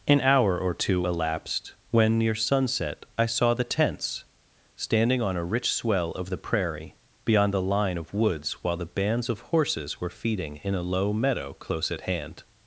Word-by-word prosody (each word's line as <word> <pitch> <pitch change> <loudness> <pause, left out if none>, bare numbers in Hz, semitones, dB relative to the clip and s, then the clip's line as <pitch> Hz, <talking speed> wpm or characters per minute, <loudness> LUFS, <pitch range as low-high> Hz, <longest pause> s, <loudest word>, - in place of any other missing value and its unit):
An 145 0 +7
hour 130 -9 +5
or 90 0 -1
two 90 0 +1
elapsed, 80 -2 -2 0.2
when, 115 -1 +4
near 110 -1 +2
sunset, 130 +3 0
I 115 - +4
saw 120 +1 +3
the 125 - 0
tents, - - -1 0.5
standing 115 +2 +2
on 95 -2 0
a 85 - -2
rich 115 +8 0
swell 95 -7 0
of 90 0 -6
the 95 - -3
prairie, - - -3 0.3
beyond 100 -2 +4
a 95 0 0
line 100 -3 +1
of 85 +3 -9
woods, 90 -9 -1
while 85 -1 0
the 90 - -5
bands 105 +7 -1
of 115 -4 -2
horses 140 - -1
were 90 0 -4
feeding 95 -10 -4
in 100 +5 -2
a 90 - -3
low 95 +3 0
meadow 110 - 0
close 80 - -3
at - - -5
hand. - - -5
100 Hz, 185 wpm, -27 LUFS, 90-115 Hz, 0.5 s, An